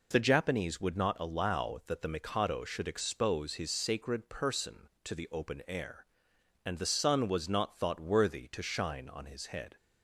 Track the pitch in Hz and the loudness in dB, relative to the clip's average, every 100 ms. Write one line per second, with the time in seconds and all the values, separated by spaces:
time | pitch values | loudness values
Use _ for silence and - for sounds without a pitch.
0 | _ 123 113 139 156 123 87 - 92 90 | _ 4 6 6 6 2 0 0 0 2
1 | 95 - 82 80 98 82 58 57 - 82 | 2 2 -2 0 2 2 0 -4 -6 -4
2 | 80 78 - 110 101 65 - - 85 - | -2 -4 -2 0 0 0 -4 -4 -4 -4
3 | - - 110 78 76 - 80 - - 113 | -6 2 2 2 -2 -6 -4 -2 0 -2
4 | - 120 - - 139 - - - - _ | 0 -4 -4 -4 -2 -2 -6 -10 -20 _
5 | - 82 82 82 78 71 - 90 - - | -8 -8 -4 -6 -6 -8 -6 -6 -6 -12
6 | - _ _ _ _ _ 95 87 92 - | -20 _ _ _ _ _ -6 -4 -2 2
7 | 151 143 110 92 80 101 101 - 90 80 | 4 4 4 0 2 0 0 0 -2 -2
8 | 80 107 101 71 62 - - - 87 69 | 2 4 4 2 -10 -8 -6 -2 -2 -2
9 | 65 - 67 69 - 85 - - _ _ | -10 -12 -12 -12 -8 -8 -8 -14 _ _